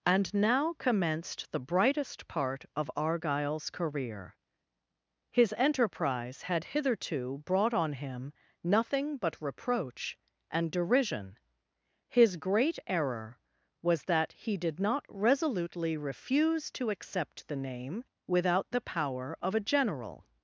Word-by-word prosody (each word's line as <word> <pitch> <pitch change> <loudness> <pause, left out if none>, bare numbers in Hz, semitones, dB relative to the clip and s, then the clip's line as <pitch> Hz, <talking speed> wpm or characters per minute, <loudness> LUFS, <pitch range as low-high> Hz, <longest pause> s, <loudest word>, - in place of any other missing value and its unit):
And 190 +2 +4
now 250 +11 +4
commenced 175 - 0
the - - -1
brightest 245 - +1
part 135 -3 -2
of 150 -2 -2
Argyle's 155 -1 -1
career. 130 - -5 0.9
His 240 -4 +5
enterprise 165 - +1
had 170 -2 -2
hitherto 150 - -1
brought 200 +6 +3
on 160 -7 +1
him 135 0 -7 0.3
nothing 270 - +2
but 170 -11 -3
reproach 150 - -3 0.3
and 165 0 0
derision. 175 - +1 0.7
His 235 -6 +7
great 215 - +2
error 125 -10 -2 0.5
was 170 -3 +2
that 160 -3 +2
he 210 -3 -3
did 165 -2 -3
not 220 +8 +1
resolutely 195 - +1
refuse 295 - 0
to 250 -4 -2
accept 185 -5 -5
the 150 - -4
name 135 - -5 0.2
without 180 +1 +2
the 245 0 +1
power 145 - -3
of 190 - -1
a 220 - +4
general. 205 - 0
175 Hz, 120 wpm, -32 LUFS, 145-230 Hz, 0.9 s, His